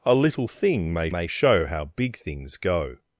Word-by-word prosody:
A 125 - +6
little 135 -3 +2
thing 105 - 0
may 80 -1 -1
may 85 -1 -3
show 80 - +4
how 75 - -5
big 120 - -4
things 70 -2 -9
go. 60 - -2
85 Hz, 190 wpm, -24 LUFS, 75-125 Hz, -, A